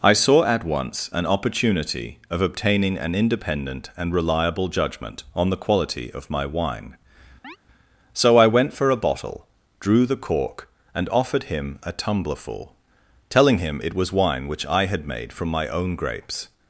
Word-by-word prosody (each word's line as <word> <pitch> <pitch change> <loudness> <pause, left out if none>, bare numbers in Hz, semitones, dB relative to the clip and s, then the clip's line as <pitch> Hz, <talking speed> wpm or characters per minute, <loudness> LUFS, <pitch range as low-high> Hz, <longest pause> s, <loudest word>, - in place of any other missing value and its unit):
I 100 - +9
saw 135 +9 +7
at 115 - +1
once 70 -5 -4
an 85 0 -1
opportunity 100 -5 -1
of - - -2
obtaining 100 -2 +1
an 85 -1 -4
independent 90 - -2
and 85 -1 -4
reliable 85 +1 0
judgment 80 - -4
on 90 +2 +1
the 95 - -3
quality - - 0
of - - -11
my 70 -1 -2
wine; 80 +4 -5 1.2
so 120 -1 +6
I 115 -1 +10
went 125 +5 +4
for 135 -1 +2
a 125 -4 +1
bottle, - - -3 0.3
drew 110 +5 +5
the 135 +2 -1
cork, - - -4 0.3
and - - -2
offered 130 +2 +1
him 70 -4 -6
a - - -6
tumblerful, 100 -7 -5 0.6
telling 135 -3 +6
him 75 -4 -4
it 85 - -4
was 95 0 -2
wine 85 -9 +1
which 75 - -5
I 95 - +3
had 95 -6 -4
made 70 - -8
from 85 - -5
my 80 -1 -2
own 90 0 -3
grapes. - - -6
90 Hz, 165 wpm, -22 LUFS, 80-110 Hz, 1.2 s, I